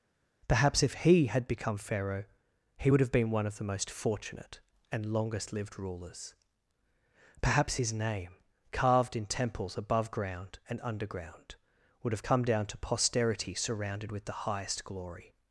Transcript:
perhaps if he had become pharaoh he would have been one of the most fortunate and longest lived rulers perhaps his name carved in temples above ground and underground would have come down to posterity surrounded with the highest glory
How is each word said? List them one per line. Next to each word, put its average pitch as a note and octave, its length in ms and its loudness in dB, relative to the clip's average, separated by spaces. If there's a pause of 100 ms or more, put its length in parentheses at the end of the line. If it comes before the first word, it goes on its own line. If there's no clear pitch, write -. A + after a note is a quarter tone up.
(460)
perhaps C3+ 360 4
if C#3 120 2
he E3 320 8
had A#2+ 220 0
become A2 300 -2
pharaoh G2 460 -4 (520)
he - 140 4
would C3+ 120 8
have B2+ 120 2
been A#2 180 4
one G#2+ 160 2
of G#2 120 -4
the G#2+ 60 -6
most G2+ 260 -4
fortunate - 720 -4 (300)
and G#2+ 220 -2
longest A2 400 -2
lived G#2 260 -6
rulers F2 560 -10 (1080)
perhaps C3+ 340 4
his A#2 180 0
name G#2+ 440 -4 (360)
carved B2+ 440 4
in A2 100 -4
temples A2 520 -4
above A2 340 0
ground F#2+ 480 -6 (100)
and A#2 120 -6
underground G2+ 760 -8 (480)
would A#2 100 0
have G#2+ 100 -4
come B2+ 240 2
down G#2+ 220 2
to - 100 -12
posterity A2+ 760 0
surrounded G#2 580 -4
with G2+ 140 -8
the - 180 -8
highest G2 400 -4
glory F2+ 480 -10 (180)